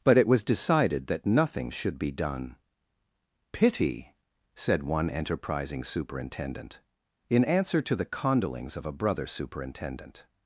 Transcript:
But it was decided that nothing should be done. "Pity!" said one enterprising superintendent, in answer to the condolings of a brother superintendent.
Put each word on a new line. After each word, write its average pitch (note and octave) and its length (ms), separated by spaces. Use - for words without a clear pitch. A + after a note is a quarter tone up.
But B2 140
it A#2+ 100
was A#2+ 160
decided G2+ 640
that - 200
nothing A2 420
should D2 300
be D2 120
done. C2+ 440
"Pity!" D2 640
said F2+ 260
one D#2 300
enterprising D2 720
superintendent, C2+ 960
in B2 160
answer F3 380
to - 120
the F2+ 140
condolings D2+ 680
of C#2+ 120
a C#2+ 100
brother E2 300
superintendent. - 1000